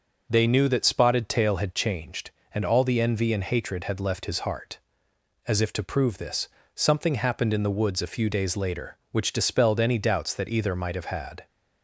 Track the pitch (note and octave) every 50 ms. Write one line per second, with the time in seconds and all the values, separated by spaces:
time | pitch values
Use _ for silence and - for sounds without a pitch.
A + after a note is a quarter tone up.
0 | _ _ _ _ _ _ A2 A2+ A2+ A#2 B2 C3+ C#3 C3+ B2+ A2+ - - - -
1 | B2 B2 B2 B2 A2+ _ - A#2+ A2 G#2+ G2+ E2+ G2+ F#2 - - - A2 F#2+ E2
2 | D#2+ - - - - - _ _ _ _ - G#2+ G2+ F2 A2+ B2 C3 B2+ B2+ A2+
3 | A#2 A#2+ A#2 G#2 A#2 A2+ A2 G2+ F#2 - B2+ A#2+ - - F#2+ F2+ - - G2 G2
4 | G2 G2 F#2 - - - F2 - - G#2 F#2 - - _ - _ _ _ _ _
5 | _ _ _ _ _ _ _ _ _ - A2+ G2+ A2 - - - F#2+ - - C#3+
6 | C3+ B2 G2+ - E2+ D2 - - - - _ _ _ _ _ - - - D3+ D3
7 | - E3+ D3 G#2+ G2+ B2+ A#2+ - A#2+ A2 G#2+ G#2 G#2 G#2 G2+ G2+ A2 G2+ F#2 -
8 | F2+ - - - A2 A2 G2+ G2+ F#2+ F#2 - G2+ G2 F#2 F2 D2+ C2 - - _
9 | _ _ - A2 G#2 - - A#2+ - - - C3+ A#2+ A2+ G#2+ G2+ A2+ A#2+ B2+ G#2+
10 | G2+ A2+ G2+ E2+ - - - - G2 - A2+ A2+ G2+ G2+ F2+ F2+ F2+ F2 F2 F2+
11 | E2+ - - E2 C#2 C#2 D#2 - - _ _ _ _ _ _ _